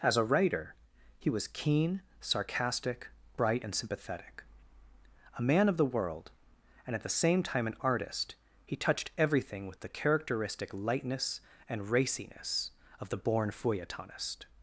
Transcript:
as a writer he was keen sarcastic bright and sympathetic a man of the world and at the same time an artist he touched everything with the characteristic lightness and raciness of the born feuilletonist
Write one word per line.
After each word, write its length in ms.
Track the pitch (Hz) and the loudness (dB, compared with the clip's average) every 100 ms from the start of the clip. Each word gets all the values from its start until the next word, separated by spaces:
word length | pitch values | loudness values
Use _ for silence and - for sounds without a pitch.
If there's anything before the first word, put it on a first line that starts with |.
as 140 | 139 117 | 4 4
a 60 | |
writer 500 | 110 147 190 82 78 - - - - - | 4 4 4 0 -4 -16 -20 -20 -20 -2
he 100 | 160 | 0
was 180 | 110 - | 0 -4
keen 540 | - 151 147 165 190 - - | -2 2 4 2 -2 -8 -16
sarcastic 880 | - 107 101 - 123 - 127 120 - - - - | -4 -2 -2 0 0 0 -2 -4 -10 -18 -14 2
bright 240 | 113 120 | 2 2
and 100 | 110 | 0
sympathetic 720 | - 110 101 - 85 - - - - - - - - - - - - | -6 -4 -6 -6 -8 -10 -18 -20 -20 -20 -20 -20 -20 -20 -20 -14 -2
a 60 | |
man 260 | 120 165 208 | 4 6 4
of 80 | 165 | 4
the 80 | |
world 460 | 139 120 90 80 - - - - _ - - | 2 4 0 -4 -12 -20 -20 -20 _ -14 -6
and 80 | |
at 80 | 113 | -6
the 60 | - | -4
same 340 | - 165 180 | 2 4 4
time 240 | - 127 113 | 2 0 -2
an 100 | - | -2
artist 560 | 131 117 - - - - _ _ | 0 0 -2 -6 -8 -8 _ _
he 120 | - 147 | -10 -2
touched 340 | - 147 - - | 0 0 -2 0
everything 500 | 156 147 - 98 98 | 2 2 0 -10 -10
with 140 | - | -10
the 80 | - | -12
characteristic 840 | - 147 151 151 117 107 - 98 | -2 2 2 0 -2 -2 -6 -8
lightness 680 | 98 107 135 131 131 - - - - - | -4 -2 -2 -2 -4 -4 -8 -14 -20 -8
and 220 | 113 101 | -8 2
raciness 800 | 123 135 - 98 - - - - - - - | 2 2 -4 -10 -12 -6 -6 -6 -14 -20 -14
of 80 | - | -6
the 80 | 95 | -2
born 340 | - 110 107 | 2 2 0
feuilletonist 960 | - 120 101 85 - 92 - - - - - | 0 -2 -2 -4 -10 -12 -10 -10 -10 -16 -20